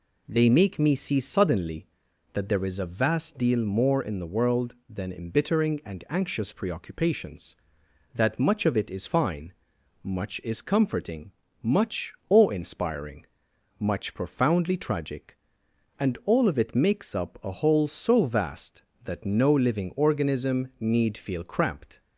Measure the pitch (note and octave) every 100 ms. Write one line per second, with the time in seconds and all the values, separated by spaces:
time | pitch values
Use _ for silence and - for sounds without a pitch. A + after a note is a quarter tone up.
0 | _ _ - A2+ A#2+ C3 G3 - D3+ C#3
1 | - C#3 - - F#3+ A2 E2 D#2+ - _
2 | _ _ _ G#2 G2+ G2+ F#2+ F#2 F2+ F#2
3 | C3+ E3 - - B2 A#2+ G#2+ G#2 C3+ C3+
4 | - G2+ E2+ G2+ B2 B2 A#2+ - _ G#2
5 | F#2 F2+ F2 A2 D3+ D#3+ D#3 D3+ - F#2
6 | - E3+ F#3 - G2+ - F#2 E2+ - -
7 | E3+ - D2+ D2+ - - _ _ _ _
8 | _ A#2 A2 - C#3+ G#3 E3 A#2+ G2+ F#2+
9 | - E3 B2 D2+ E2 _ _ _ _ _
10 | F#2+ F#2 - - A#2 A2+ - G#3 G#3+ F#2+
11 | - D#2+ D#2 _ _ _ A2 D#3 A3 -
12 | - - _ G#3 G#3 F2+ F2 - E2+ D2+
13 | D2 - _ _ _ _ _ _ G#2 G2
14 | - - F2+ - C3+ F3 E3+ F#3 - F#2
15 | D2+ C#2+ - _ _ _ _ _ _ _
16 | C#3 B2 - A#3+ A#3 C3 A2 A#2+ F3+ G3+
17 | - G2 F2+ - G2 F#2 D3+ D#3 D3+ -
18 | - A#3+ C#3 A2 D#2+ - - - _ _
19 | - F2 G2 G#2 C3+ D3 B2 G#2 F#2 -
20 | D3+ D3 C#3 C3+ C3+ C3 C3 _ A2+ A#2
21 | A2+ G#2+ - F2 F2 - D3+ D2 - -
22 | _